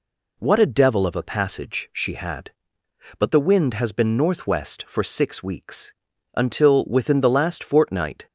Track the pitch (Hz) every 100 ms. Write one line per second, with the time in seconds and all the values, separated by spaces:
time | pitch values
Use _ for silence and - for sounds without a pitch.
0 | _ _ _ _ 120 214 196 117 131 110
1 | 92 87 - 107 98 - 69 - - -
2 | - 85 87 69 - _ _ _ _ _
3 | - - - 151 147 202 143 104 117 101
4 | 110 113 160 180 - 85 71 - - -
5 | 101 - 147 - 95 87 - - - _
6 | _ _ _ - 123 - 147 139 - 123
7 | 120 143 123 131 165 - - 151 156 95
8 | 78 - -